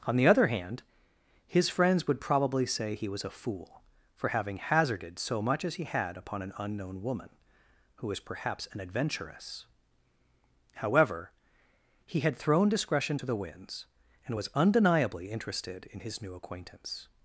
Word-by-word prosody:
On 120 - -1
the 125 +1 +6
other - - +9
hand, 100 -7 -5 0.6
his 175 0 +4
friends 180 -2 +4
would 145 -3 +1
probably 135 -2 +2
say 110 -4 -2
he 105 -1 -5
was 100 +1 -5
a - - -5
fool - - -9 0.3
for - - -2
having 100 -4 -2
hazarded 110 - +1
so 110 +3 -2
much 135 +7 0
as 175 -2 -3
he 175 - -5
had 90 - -3
upon 100 +2 -8
an 95 +1 -9
unknown 100 -2 -7
woman, 130 0 -5 0.7
who - - -7
was - - -3
perhaps - - -6
an 105 - -10
adventuress. 120 +11 -5 1.1
However, - - +3 0.7
he - - -2
had 155 -4 +2
thrown 155 +10 +4
discretion 155 -9 +1
to 125 - -8
the 125 -2 -1
winds, 100 -3 -9 0.4
and 115 - -5
was 105 -2 -4
undeniably 160 - +4
interested 100 -4 -6
in - - -12
his 115 -1 -7
new 95 -4 -11
acquaintance. 90 -1 -11
115 Hz, 160 wpm, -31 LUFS, 100-150 Hz, 1.1 s, other